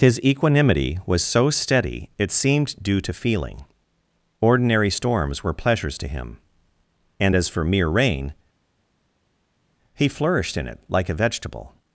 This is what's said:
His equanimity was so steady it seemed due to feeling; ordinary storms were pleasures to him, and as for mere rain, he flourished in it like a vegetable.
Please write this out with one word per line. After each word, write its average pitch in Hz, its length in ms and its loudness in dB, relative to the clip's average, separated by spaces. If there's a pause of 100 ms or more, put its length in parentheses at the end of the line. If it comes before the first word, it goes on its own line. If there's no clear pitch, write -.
His 123 200 4
equanimity 135 840 2
was 90 180 0
so 127 280 2
steady 90 640 -2
it 101 140 0
seemed 143 500 0
due 98 200 0
to - 100 -6
feeling; 90 540 -4 (720)
ordinary 113 500 4
storms 95 540 -2
were 95 80 0
pleasures 104 460 -2
to - 100 -8
him, 60 300 -10 (840)
and 98 160 4
as 90 160 2
for 87 140 -4
mere 90 240 2
rain, 78 480 0 (1600)
he 143 120 0
flourished 147 480 -2
in 65 120 -4
it 57 100 -14 (100)
like 92 220 0
a 80 60 -2
vegetable. 78 560 -4 (240)